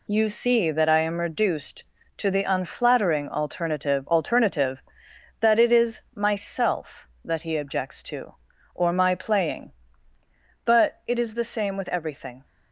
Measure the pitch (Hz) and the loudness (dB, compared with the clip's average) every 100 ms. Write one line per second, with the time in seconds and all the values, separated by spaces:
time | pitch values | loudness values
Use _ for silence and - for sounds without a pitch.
0 | - 214 220 - 247 240 170 151 156 156 | -2 0 2 0 2 2 0 0 2 4
1 | 160 170 170 156 214 156 - - - _ | 2 -2 -4 0 0 0 -6 -10 -16 _
2 | _ - 202 190 190 190 180 - 240 247 | _ -4 -2 0 0 -2 -2 0 2 4
3 | 196 151 147 147 151 - 165 151 143 139 | 2 0 -2 -4 -4 -4 -4 -2 0 -2
4 | 135 165 - 240 220 151 131 135 _ _ | 2 0 2 2 2 0 -2 -4 _ _
5 | - - - _ 220 214 233 233 233 226 | -20 -20 -20 _ 2 4 6 4 2 -2
6 | _ - 208 208 - - 226 131 - - | _ -2 -2 0 -2 0 0 0 -6 -20
7 | - _ - 160 165 156 143 147 135 - | -20 _ -6 -4 -2 -4 -2 -4 -4 -6
8 | - 151 - - _ _ _ - 175 180 | -6 -8 -10 -18 _ _ _ -2 0 2
9 | 185 180 - 208 170 135 151 - _ _ | 2 0 0 0 0 -4 -12 -20 _ _
10 | _ _ _ _ _ _ - 233 214 - | _ _ _ _ _ _ 2 4 4 0
11 | - 240 226 214 226 226 202 196 190 175 | -4 -2 -2 -2 -2 -2 -2 -4 -4 -4
12 | 156 139 131 127 - _ _ | -6 -8 -12 -14 -20 _ _